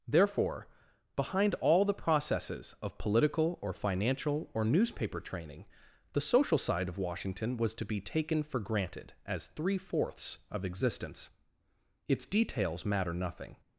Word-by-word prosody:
Therefore, 200 - +3 0.5
behind 200 +2 +2
all 180 +5 +5
the 200 - +3
processes 150 -5 0
of - - -6
political 150 +10 +2
or 100 -2 -3
financial 130 - 0
or 110 -1 +1
newspaper 120 - +2
training, 80 -5 -9 0.5
the 145 - +2
social 210 - +5
side 90 -8 +1
of 90 - -9
Washington 95 +5 -3
was 115 -2 +1
to 115 - -4
be 105 -1 -3
taken 155 - 0
for 145 -4 -3
granted 100 -3 -3
as - - -3
three 185 +6 -1
fourths 190 0 -2
of 105 -2 -4
existence. 90 0 -1 0.8
Its - - +2
details 115 - +1
matter 95 -4 0
nothing. 90 0 -6
115 Hz, 140 wpm, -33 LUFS, 95-160 Hz, 0.8 s, all